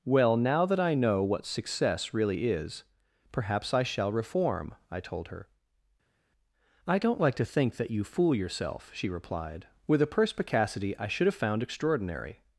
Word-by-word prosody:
"Well, 125 -3 +5
now 135 +9 +4
that 195 0 +1
I 170 -4 +3
know 110 -7 +3
what 100 +1 -1
success - - -1
really 110 +1 +1
is, - - -4 0.5
perhaps 105 +5 -2
I 130 -1 +4
shall 100 -5 -1
reform," 115 - -1
I - - -6
told - - -8
her. - - -13 1.4
"I 185 +3 +3
don't 230 -1 +1
like 140 -5 +4
to 120 - 0
think 125 -1 0
that 120 -1 -3
you 105 -2 -1
fool 165 - +2
yourself," 95 -5 -5
she - - -4
replied, 85 -3 -8 0.2
with 150 -1 +4
a 150 - +6
perspicacity 115 - 0
I 100 - -4
should 175 - +1
have 200 - +4
found 110 +1 -1
extraordinary. 125 - -3
120 Hz, 165 wpm, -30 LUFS, 105-155 Hz, 1.4 s, a